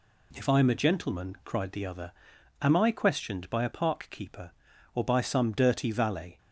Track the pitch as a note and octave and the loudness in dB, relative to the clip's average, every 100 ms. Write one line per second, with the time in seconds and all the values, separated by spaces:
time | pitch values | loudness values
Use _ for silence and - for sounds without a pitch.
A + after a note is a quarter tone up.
0 | _ _ _ - - C3+ C3 A2+ D3+ F#3 | _ _ _ -6 2 4 4 4 2 2
1 | - F2+ F#2 G2 - A2 G2 G2+ G2 F2+ | -2 -4 -6 -12 -6 -4 -4 -6 -6 -8
2 | F2 _ - - _ _ C#3 E3 A3+ A3+ | -12 _ -20 -20 _ _ 4 4 4 2
3 | G3+ C#3+ - G2 F2+ A#2 A#2+ - E3 - | 0 0 -8 -8 -4 -2 -2 0 -2 -2
4 | - - - - F2 _ _ _ _ - | -10 -12 -12 -12 -16 _ _ _ _ -4
5 | A2+ B2+ A#2 C3 A#2+ G#2 B2+ A#2+ A#2 G#2+ | 0 0 2 0 0 4 2 2 -2 0
6 | A2 F2+ F2 - _ | -2 -2 -10 -18 _